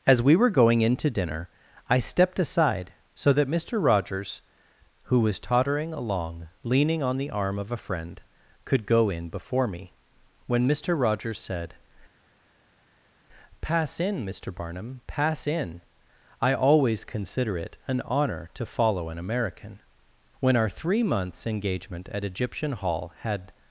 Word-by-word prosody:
As 130 -3 +7
we 145 +5 +8
were 245 +7 +5
going 115 - +6
in 115 +2 +4
to 150 - +1
dinner, 85 -6 -3 0.4
I 125 +2 +4
stepped 180 +8 +3
aside, 155 - +2 0.2
so 145 - +3
that 145 0 +3
Mister 170 - -1
Rogers 100 - +1 0.6
who 125 - +3
was 110 -4 +1
tottering 140 +6 +1
along 85 - -4 0.2
leaning 145 +6 +2
on 130 0 0
the 140 +1 -3
arm 100 -1 -2
of 100 +1 -6
a 120 - -3
friend, 85 -5 -7 0.4
could 130 -6 0
go 115 0 +4
in 85 -2 -5
before 130 +9 -2
me, 95 -1 -10 0.5
when 120 0 +2
Mister 150 +5 +2
Rogers 110 -5 0
said: 85 -5 -4 1.9
"Pass 165 -1 0
in, 195 - -1
Mister 95 0 -4
Barnum, 90 +8 -9
pass 150 -1 -1
in; 90 - -3 0.6
I 130 - +5
always 135 -5 +4
consider 105 -1 -2
it 85 - -8
an 130 -1 -1
honor 135 -10 -1
to 120 - -6
follow 100 -8 0
an 80 - -8
American." 110 +4 -4 0.6
When 130 -1 +4
our 110 -2 +3
three 190 - 0
months' 95 - -2
engagement 95 -4 -4
at 100 0 -5
Egyptian 125 +9 -3
Hall 90 -6 -3
had 100 -4 -5
115 Hz, 150 wpm, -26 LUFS, 95-140 Hz, 1.9 s, we